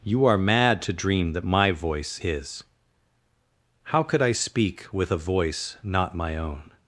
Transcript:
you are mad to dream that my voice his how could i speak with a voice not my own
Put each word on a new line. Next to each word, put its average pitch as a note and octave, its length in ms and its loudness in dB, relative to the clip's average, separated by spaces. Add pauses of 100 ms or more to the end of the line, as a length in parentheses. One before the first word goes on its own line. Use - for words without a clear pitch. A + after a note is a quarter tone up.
you A#2 220 2
are A2 120 6
mad G#2+ 460 4
to G2 100 -4
dream F#2 400 0
that F2 100 -4
my F#2+ 280 4
voice D#2 480 -6
his D2+ 440 -6 (1200)
how D#3 200 0
could D#3 180 2
i B2 80 4
speak - 600 -2
with F#2+ 180 0
a F#2 80 0
voice E2 680 -2
not F#2+ 300 0
my E2 220 -4
own D#2 360 -8 (160)